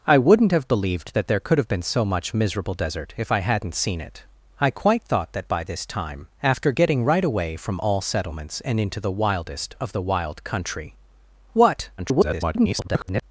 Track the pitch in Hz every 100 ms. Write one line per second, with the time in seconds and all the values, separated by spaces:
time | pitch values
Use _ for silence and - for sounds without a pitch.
0 | - 143 127 220 214 170 - 110 95 87
1 | - 110 98 104 - 151 117 92 - 127
2 | 104 92 - 107 107 104 92 87 82 85
3 | 73 - 113 107 95 107 85 - - 85
4 | - - - _ _ _ 139 - 202 233
5 | - 110 82 - - 87 85 85 - 107
6 | 80 71 73 _ 139 127 151 123 170 135
7 | 120 175 180 104 85 80 - 92 107 98
8 | - 107 85 76 76 - - 110 101 -
9 | 98 95 107 95 82 71 - - 120 104
10 | 92 92 80 78 - 104 87 85 76 -
11 | _ _ _ _ _ 226 226 - - -
12 | 90 135 - 82 82 80 220 98 - 90
13 | - 101 -